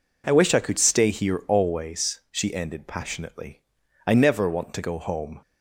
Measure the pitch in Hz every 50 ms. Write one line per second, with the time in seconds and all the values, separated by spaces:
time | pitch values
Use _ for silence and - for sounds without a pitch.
0 | _ _ _ _ _ 143 143 151 180 - - 120 - - 98 - - - - -
1 | 113 110 101 - 101 95 92 87 - - 104 104 95 87 85 82 80 80 85 -
2 | - - - _ _ _ - - - 104 - 90 85 80 82 73 76 - - 90
3 | 85 - - - 82 - _ - - 71 - _ _ _ _ _ _ _ _ _
4 | _ - 110 120 135 147 135 107 101 87 82 85 - - - - - 87 85 82
5 | - - 87 78 76 73 78 71 _ _ _ _